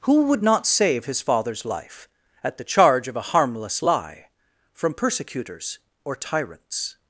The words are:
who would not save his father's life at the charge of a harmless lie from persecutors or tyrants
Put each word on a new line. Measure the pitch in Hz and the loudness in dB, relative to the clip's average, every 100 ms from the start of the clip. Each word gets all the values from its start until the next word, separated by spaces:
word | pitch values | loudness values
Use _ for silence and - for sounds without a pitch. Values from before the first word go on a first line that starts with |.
who | - 302 | 6 4
would | 285 269 | 4 2
not | 214 220 - | 4 2 2
save | - 202 123 139 | 2 2 2 -2
his | 127 | -6
father's | - 120 110 107 117 | 0 0 0 -6 -6
life | 85 - - - _ _ _ | -6 -8 -20 -20 _ _ _
at | 131 - | -8 -8
the | |
charge | 120 - 170 127 120 | -2 6 6 6 -2
of | 117 | -8
a | 104 | 0
harmless | 170 135 113 107 - | 2 2 -2 -8 0
lie | 165 151 80 78 - _ _ _ _ | 2 0 -4 -16 -20 _ _ _ _
from | _ 165 | _ -4
persecutors | - 247 - - 135 110 85 - - _ _ | 0 -2 -2 -6 -8 -10 -10 -12 -14 _ _
or | - | -12
tyrants | 135 - 156 110 80 _ - - - | -10 -4 -4 -4 -14 _ -10 -10 -14